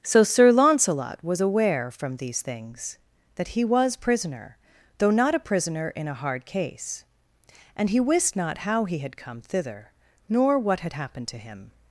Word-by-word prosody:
So 225 -2 +7
Sir 245 +3 +8
Launcelot 245 - +3
was 180 +2 -3
aware 195 - +1
from 130 +1 -8
these 125 -2 -5
things 115 -1 -10 0.4
that 180 - -6
he 235 - -1
was 250 +2 +2
prisoner 180 - -3 0.4
though 205 0 +3
not 250 +8 +3
a - - 0
prisoner 165 - -3
in 155 -1 -9
a 145 - -6
hard 130 -2 -6
case 190 -2 -7 0.7
and 210 0 -1
he 235 +5 +2
wist 325 - +2
not 170 -5 -4
how 220 +4 -1
he 175 -5 -5
had 140 -1 -11
come 120 -2 -14
thither 115 - -7 0.4
nor 260 +5 +3
what 200 -8 0
had 170 -3 -8
happened 135 -4 -10
to 120 - -8
him. 105 -3 -17
180 Hz, 175 wpm, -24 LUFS, -, 0.7 s, Sir